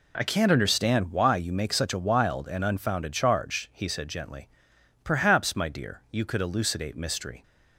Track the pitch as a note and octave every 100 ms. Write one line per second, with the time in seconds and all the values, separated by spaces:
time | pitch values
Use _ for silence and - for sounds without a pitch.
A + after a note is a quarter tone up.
0 | _ - - G3 A3 D3 G2+ - A2 B2
1 | F2 F2 B2 G2+ F2 F2+ G#2+ - G#2+ G2
2 | F2+ A#2+ G#2+ C2 C#2 F#2 G2+ G2 - F#2
3 | D#2+ D2 B2+ G#2+ - - - - F#2 -
4 | D2 E2+ C2+ C#2 - _ _ _ _ _
5 | - D3 G3 F#3 - - D#2+ C#2 G#1+ -
6 | _ G#2+ G#2+ A2 F2+ G2+ A2 - D#2 B1
7 | D#2+ - - A#1+ _ _ _